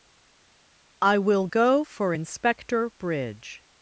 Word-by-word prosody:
I 205 +1 +5
will 200 -1 +2
go 240 +8 +3
for 200 - -3
Inspector 230 +8 -2
Bridge." 130 - -7
200 Hz, 95 wpm, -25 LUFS, 165-235 Hz, -, I